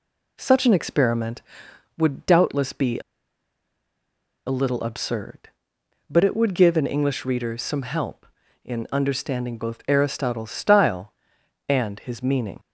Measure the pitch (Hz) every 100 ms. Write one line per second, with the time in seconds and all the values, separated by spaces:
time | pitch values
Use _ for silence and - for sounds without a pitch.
0 | _ _ _ - - 262 254 185 - -
1 | 120 117 113 117 _ - - - _ -
2 | 156 135 - 175 185 139 135 - 127 117
3 | - _ _ _ _ _ _ _ _ _
4 | _ _ _ _ - 131 131 127 120 113
5 | - 113 101 - - _ _ _ _ _
6 | _ 151 196 220 226 185 175 165 139 147
7 | 143 135 131 123 117 117 - 147 123 156
8 | 107 - _ _ _ _ - 117 113 139
9 | 139 135 - 127 123 113 117 117 - 143
10 | 143 - 127 117 113 - - 208 147 92
11 | 98 _ _ _ _ _ - 135 107 101
12 | - 113 127 135 107 - _